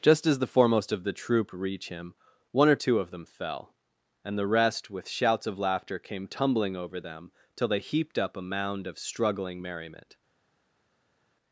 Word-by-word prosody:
Just 155 +1 +7
as 150 -4 +4
the 130 - +1
foremost 115 -5 +5
of 95 - -2
the 100 - -2
troop 115 -3 0
reach 95 0 -5
him, 85 0 -11 0.4
one 145 +4 +7
or 150 - +9
two 125 -4 +2
of 90 -3 -3
them 85 -2 -12
fell, - - -8 0.5
and 100 +1 -4
the 100 - 0
rest 115 +1 +3
with 95 -3 -9
shouts 115 -1 +2
of 95 - -4
laughter 95 -1 -1
came 95 +1 -9
tumbling 110 -7 0
over 90 0 -7
them 85 +1 -13 0.2
till - - 0
they 100 -1 +1
heaped 155 +7 -2
up 95 -1 0
a 95 - -7
mound 100 +1 -4
of - - -9
struggling 95 -5 -2
merriment. 85 -3 -11
100 Hz, 180 wpm, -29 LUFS, 90-115 Hz, 0.5 s, or